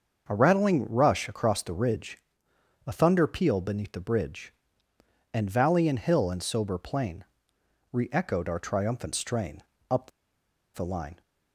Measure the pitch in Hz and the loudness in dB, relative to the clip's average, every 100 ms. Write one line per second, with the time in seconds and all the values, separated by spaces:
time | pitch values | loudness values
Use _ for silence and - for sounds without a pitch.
0 | _ _ - 104 143 196 202 165 104 113 | _ _ -6 4 6 6 4 2 2 4
1 | 143 107 - - 117 101 - 87 123 110 | 4 4 -4 0 0 0 -4 -2 0 0
2 | - - _ _ _ _ _ _ - - | -6 -18 _ _ _ _ _ _ -12 2
3 | 165 185 151 - 170 98 92 104 101 92 | 4 4 2 2 0 0 -2 -4 -6 -8
4 | 92 113 73 - - _ _ _ _ _ | -2 -2 -2 -10 -18 _ _ _ _ _
5 | _ _ _ 113 101 113 143 175 165 127 | _ _ _ -4 0 2 4 4 2 0
6 | - 165 92 90 - 117 104 90 - 139 | 0 2 2 -2 -4 -4 -2 -4 -4 -4
7 | 117 82 - _ _ _ _ _ _ 123 | -4 -8 -18 _ _ _ _ _ _ -2
8 | 120 - - 90 87 87 - 101 101 123 | 0 -2 -2 -2 -2 -4 -2 -2 0 -4
9 | 78 - - 117 87 95 _ _ _ - | -6 -6 -4 -4 -4 -10 _ _ _ -4
10 | - _ _ _ _ _ _ - 90 92 | -4 _ _ _ _ _ _ -8 -6 -6
11 | 76 87 _ _ _ | -8 -14 _ _ _